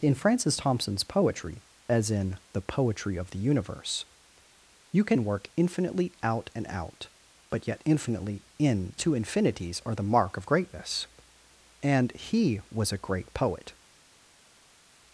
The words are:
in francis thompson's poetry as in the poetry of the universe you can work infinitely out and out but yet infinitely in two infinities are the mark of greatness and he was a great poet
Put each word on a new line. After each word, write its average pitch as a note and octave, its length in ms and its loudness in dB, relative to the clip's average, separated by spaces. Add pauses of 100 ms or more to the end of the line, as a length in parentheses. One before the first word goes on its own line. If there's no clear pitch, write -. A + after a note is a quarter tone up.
in D3 140 6
francis G#3 420 2
thompson's A#2+ 460 0
poetry A2+ 580 0 (260)
as A2+ 220 2
in G2 300 0 (140)
the G2 80 -2
poetry G2+ 560 -2
of F2+ 120 -6
the - 80 -10
universe A2+ 680 -2 (880)
you G3 120 4
can C#3+ 200 2
work G2+ 320 -2
infinitely F3 560 0 (120)
out A2+ 320 0
and A2+ 120 -6
out - 420 -8 (420)
but - 160 -4
yet A2+ 180 -6
infinitely G#2 560 0 (160)
in G#2+ 400 2
two D#3 180 0
infinities A2+ 680 -2
are A2+ 120 -2
the G#2 80 -4
mark G2+ 340 2
of G2+ 80 -10
greatness - 640 -2 (760)
and C3+ 360 4
he E3 420 2 (100)
was G#2+ 220 0
a G2+ 60 -4
great F#2 340 -4
poet - 440 -4 (1400)